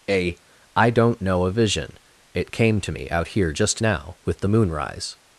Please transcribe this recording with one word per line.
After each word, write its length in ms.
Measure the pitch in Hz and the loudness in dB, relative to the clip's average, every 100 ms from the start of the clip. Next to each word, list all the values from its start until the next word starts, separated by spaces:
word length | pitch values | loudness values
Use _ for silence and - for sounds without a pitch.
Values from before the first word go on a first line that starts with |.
| - | 0
"A 280 | 98 90 85 _ _ _ | 0 0 -6 _ _ _
I 140 | - 117 | 2 4
don't 320 | 120 117 117 | 4 2 2
know 240 | 95 92 | -2 0
a 60 | 90 | 0
vision.... 480 | 104 110 82 65 - _ _ _ | 2 0 0 -6 -14 _ _ _
It 180 | 90 - | -6 -6
came 300 | - 113 104 | 2 2 2
to 100 | - | -2
me 200 | 76 67 | -8 -4
out 200 | 85 82 | -4 -2
here 220 | 107 85 | 0 0
just 320 | 71 104 - | 0 -2 0
now 360 | 110 85 - - | -2 -2 -6 -8
with 160 | - - | -6 -4
the 80 | 101 | 0
moonrise." 680 | 110 98 76 65 50 - - _ | 2 2 0 -6 -8 -12 -14 _